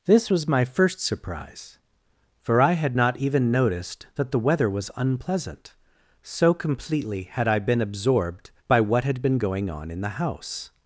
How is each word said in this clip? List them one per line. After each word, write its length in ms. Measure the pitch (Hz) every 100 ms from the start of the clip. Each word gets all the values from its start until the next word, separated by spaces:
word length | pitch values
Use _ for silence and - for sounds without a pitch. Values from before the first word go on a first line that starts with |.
| -
This 240 | 226 -
was 180 | 180 151
my 160 | 135
first 380 | 127 - 185 -
surprise, 760 | - 101 - 80 - - - - _ _ _ _ _ _
for 200 | - 117
I 120 | 143
had 240 | 175 151
not 220 | 127 123 127
even 340 | 139 139 120
noticed 540 | 127 123 87 87 - -
that 160 | - 131
the 80 | 127
weather 300 | 117 156 113
was 220 | 98 98
unpleasant, 800 | - 131 127 - 185 117 - - _ _ _ _ _
so 320 | - - 170
completely 720 | 170 160 135 - 156 110 98
had 240 | 90 - 113
I 100 | 107
been 240 | 104 120
absorbed 680 | 104 101 113 123 85 90 - _ -
by 120 | 123
what 260 | 104 120
had 180 | 131 127
been 160 | 131 131
going 320 | 104 95 98
on 180 | 76 78
in 120 | 87
the 160 | 101 117
house. 540 | 165 82 - - - _